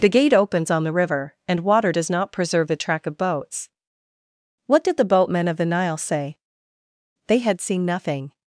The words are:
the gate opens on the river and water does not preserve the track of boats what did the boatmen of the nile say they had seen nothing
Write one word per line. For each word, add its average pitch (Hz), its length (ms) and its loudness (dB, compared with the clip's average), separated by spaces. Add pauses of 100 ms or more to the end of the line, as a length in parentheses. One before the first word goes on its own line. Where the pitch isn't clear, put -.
the 208 80 4
gate 254 260 4
opens 190 380 2
on 160 140 0
the 156 80 -2
river 156 420 -2 (140)
and 180 100 0
water 202 320 2
does 170 220 -2
not 180 200 -2
preserve 170 360 0
the 156 100 -2
track 160 300 -6
of 151 100 -6
boats - 540 -6 (960)
what 311 180 4
did 359 140 0
the 226 80 2
boatmen 180 420 2
of 160 80 -2
the 170 80 -2
nile 170 320 -2
say 147 400 -6 (920)
they 233 100 4
had 214 240 -2
seen 180 240 -2
nothing 147 460 -6 (180)